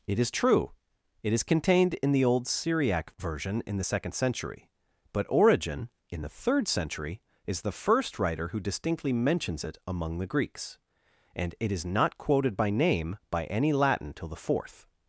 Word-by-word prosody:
It 100 +3 -1
is 120 -1 +2
true, - - +3 0.5
it 105 0 -1
is 115 - +3
contained 180 +2 +4
in 140 +1 0
the 135 -2 +4
old 125 0 +2
Syriac 135 - 0
version 90 +6 -4
in 100 0 -3
the 95 - -2
second 100 +1 -2
century; 130 -2 -3 0.4
but - - -2
Origen, - - +4 0.2
in 85 -3 -8
the 70 - -7
third 255 - 0
century, 80 - -3 0.2
is 90 -5 -3
the 105 - -2
first 225 - +1
writer 85 -3 -1
who 110 - -5
distinctly 145 - -2
mentions 120 - 0
it 80 - -9
among 85 -2 -4
the 95 - -4
Greeks; - - -3 0.6
and 90 -1 -4
it 110 -2 -2
is 95 -5 -2
not 90 +4 +1
quoted 135 -6 +2
by 110 -1 +1
name 90 -3 +1
by 85 -1 -1
any 140 - +1
Latin 135 - +2
till - - -11
the - - -10
fourth. - - -4
105 Hz, 180 wpm, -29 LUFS, 85-140 Hz, 0.6 s, contained